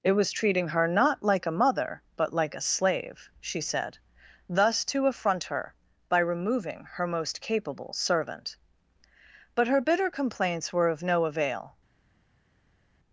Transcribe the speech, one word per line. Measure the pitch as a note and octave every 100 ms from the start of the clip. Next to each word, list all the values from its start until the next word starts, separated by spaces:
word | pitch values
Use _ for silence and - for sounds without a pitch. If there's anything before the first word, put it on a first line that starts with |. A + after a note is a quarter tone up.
It | F#3
was | G3+ G3
treating | - G#3+ F3+ F3
her | E3 E3
not | F3+ C#4 C4+
like | G#3 G3
a | E3+
mother, | D#3+ C4 F3+ B2+ - _
but | - D#3+
like | E3 D#3
a | -
slave, | - - F#3+ D3+ - - - _
she | - E3+
said, | - C#3 - - _ _ - - -
thus | F3+ G#3+ A3+
to | - C#4
affront | C4+ B3 G#3+ F#3
her | - C#3 - _ _ _ _
by | F3
removing | F3 F3 F#3+ B3 E3+ - D#3+
her | -
most | F3 E3+ D#3 -
capable | - A3 F3+ C3+ -
servant. | - - E3+ C#3+ D#2 - - _ _ _ _ _ _ - - _
But | - A#3
her | C4+
bitter | B3+ E4+ F#4+
complaints | - C4 - F#3 E3+ -
were | F3 E3+
of | D#3
no | F3 F3
avail. | D#3+ D3 C#3+ A#2 - _ _ _ _ _ _ _ _ _ _ _ _ _ _